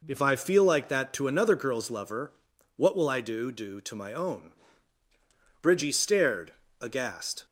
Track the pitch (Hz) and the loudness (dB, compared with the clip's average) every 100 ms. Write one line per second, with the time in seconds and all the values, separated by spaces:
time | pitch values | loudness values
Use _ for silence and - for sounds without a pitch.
0 | 156 135 139 131 - 196 190 151 - 135 | -8 0 2 2 4 6 6 4 2 -4
1 | 131 - 139 151 220 156 135 117 - 110 | -4 -4 0 2 4 4 2 -2 -4 -8
2 | 98 110 147 _ _ _ _ - 170 196 | -6 -8 -8 _ _ _ _ 2 2 4
3 | 147 131 117 113 127 113 104 101 - 107 | 0 0 -2 -4 -4 -6 -10 -10 -12 -10
4 | 98 131 180 104 82 _ _ _ _ _ | -10 -6 -6 -6 -12 _ _ _ _ _
5 | _ _ _ _ _ _ 170 180 147 - | _ _ _ _ _ _ 2 2 0 -2
6 | - 202 151 98 82 _ _ _ 120 131 | 0 2 2 0 -8 _ _ _ -8 -6
7 | 123 85 - - - | -6 -8 -10 -10 -12